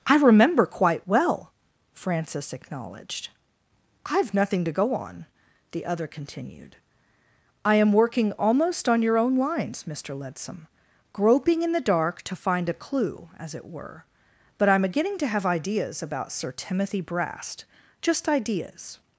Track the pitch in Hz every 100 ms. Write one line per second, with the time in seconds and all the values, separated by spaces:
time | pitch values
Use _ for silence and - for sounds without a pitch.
0 | - 294 277 214 262 311 180 - 180 160
1 | - 208 254 - - _ _ _ _ -
2 | 185 165 160 147 - 131 - 139 101 98
3 | - - - _ _ _ _ _ _ _
4 | - 339 269 202 196 185 165 156 226 196
5 | 98 90 165 _ _ _ _ 170 - 170
6 | 156 - 143 - 123 76 69 - _ _
7 | _ _ _ _ _ _ 208 214 214 208
8 | 226 247 214 - 208 254 339 339 - 233
9 | 226 226 240 262 269 330 135 - - 147
10 | - 139 139 - - 180 160 _ _ _
11 | _ - 208 269 - 330 339 330 240 170
12 | 160 - - 185 196 180 175 170 - 277
13 | 185 - 165 175 160 151 - 165 - 165
14 | _ _ _ _ _ _ 202 196 190 277
15 | 359 392 269 208 185 175 151 208 120 -
16 | 156 143 - - 139 - - 190 202 196
17 | 165 175 165 - - - - _ _ _
18 | - 320 - 285 214 196 - - - -
19 | _